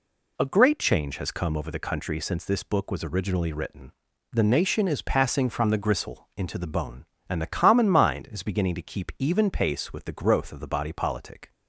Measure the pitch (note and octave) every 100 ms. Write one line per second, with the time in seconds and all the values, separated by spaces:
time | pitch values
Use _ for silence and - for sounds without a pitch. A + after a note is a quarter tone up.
0 | _ _ _ - C#3 F#3+ C4 D4+ - F2
1 | C#2+ - - - E2 D#2 D2+ D#2+ - D#2
2 | - D#2 - F2 - G2 - G2+ - F2
3 | E2 F2 F#2 F#2 E2 D2+ C#2+ - C#2 _
4 | _ _ _ A2+ G#2+ C3 F#3+ - G3 D3
5 | - C3+ C3 - B2+ - A2 G#2+ G#2+ G2+
6 | - - _ - F2+ F#2 E2 E2 C2+ -
7 | - _ _ F2+ - - F#3 A#3+ G#3+ E3+
8 | F#2 B1+ - G#2 - F#2+ F#2+ E2 - G2+
9 | F2 - C#3 F3+ G#3+ - E2+ C#2+ - D#2
10 | - D#2 F#2 G2 - D2 C#2+ D2 D2+ -
11 | D#2+ B1 - - - _